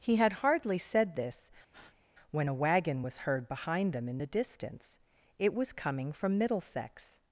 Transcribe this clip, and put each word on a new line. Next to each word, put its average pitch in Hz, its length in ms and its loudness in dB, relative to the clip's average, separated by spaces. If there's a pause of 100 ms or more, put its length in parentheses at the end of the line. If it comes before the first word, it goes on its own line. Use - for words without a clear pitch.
He 233 140 4
had 220 260 4
hardly 269 380 2
said 214 360 2
this, 123 360 -6 (800)
when 147 200 0
a 139 40 -2
wagon 147 520 2
was 127 160 -6
heard 131 300 -2
behind 170 440 -2
them 120 160 -4
in 127 100 -4
the 143 80 -4
distance. - 720 -8 (400)
It 202 160 2
was 254 200 -2
coming 135 400 -4
from 196 240 0
Middlesex. 202 840 -4 (120)